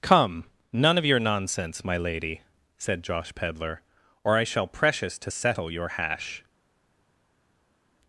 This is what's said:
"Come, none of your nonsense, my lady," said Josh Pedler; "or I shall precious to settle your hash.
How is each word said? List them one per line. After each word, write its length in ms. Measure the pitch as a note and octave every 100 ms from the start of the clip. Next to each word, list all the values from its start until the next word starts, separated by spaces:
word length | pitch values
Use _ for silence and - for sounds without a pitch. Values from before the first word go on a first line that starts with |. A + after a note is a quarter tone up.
"Come, 440 | - F#3 A2+ E2+ - _ _
none 240 | A#2 D3+ F3
of 80 |
your 160 | D3+ B2+
nonsense, 640 | A2 G#2 F#2+ - E2+ -
my 140 | F#2 F2
lady," 420 | E2+ E2 D#2+ D#2+ _ _ _ _
said 260 | - F2+
Josh 320 | E2+ E2+ -
Pedler; 460 | - F2 D#2+ D#2+ D#2+ _ _ _ _
"or 140 | G#2 A2
I 80 |
shall 220 | A2+ - F#2+
precious 520 | - D3+ - F#2+ -
to 120 | -
settle 420 | - B2 A2 E2
your 180 | E2+ E2+
hash. 560 | - D#2+ D#2 - - _ _ _ _ _ _ _ _ _ _ _ _ _ _ _ _